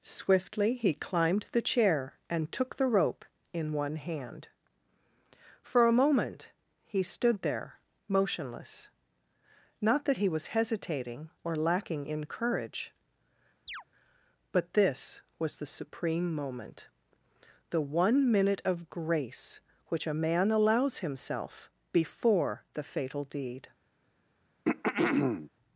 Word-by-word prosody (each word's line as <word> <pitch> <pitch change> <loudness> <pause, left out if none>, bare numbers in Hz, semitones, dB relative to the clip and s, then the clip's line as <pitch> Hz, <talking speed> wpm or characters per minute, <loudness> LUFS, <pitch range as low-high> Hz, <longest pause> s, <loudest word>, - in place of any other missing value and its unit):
Swiftly 205 +4 +2
he 230 -9 +2
climbed 175 +5 +1
the 235 - +3
chair 170 - +2
and 160 -2 -2
took 255 -1 -3
the 265 - +3
rope 215 -6 +2 0.3
in 155 -3 -2
one 145 +1 -1
hand. 150 -5 -7 1.1
For 240 -2 +5
a 235 +1 +6
moment, 275 0 +2 0.3
he 195 -2 0
stood 225 +4 +1
there, - - -3 0.3
motionless: 195 - -2 0.9
not 235 +7 +3
that 275 -2 +2
he 200 - +2
was 160 +5 -2
hesitating 155 - -2
or 165 -1 -2
lacking 160 -2 0
in 150 0 -4
courage. 235 +6 -3 1.6
But 175 -2 +1
this 195 -11 +2 0.2
was 160 -2 -2
the 150 - -7
supreme 170 +4 -2
moment, 135 -7 -7 0.8
the 165 - +2
one 190 - +4
minute 200 -2 +3
of 170 -3 -1
grace 160 -7 -3 0.3
which 165 0 -3
a 155 - 0
man 165 +7 +2
allows 220 +5 +4
himself 140 -8 -6 0.2
before 180 +5 +2
the 150 - -4
fatal 145 +1 -4
deed. 135 -2 -7
170 Hz, 110 wpm, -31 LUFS, 150-215 Hz, 1.6 s, a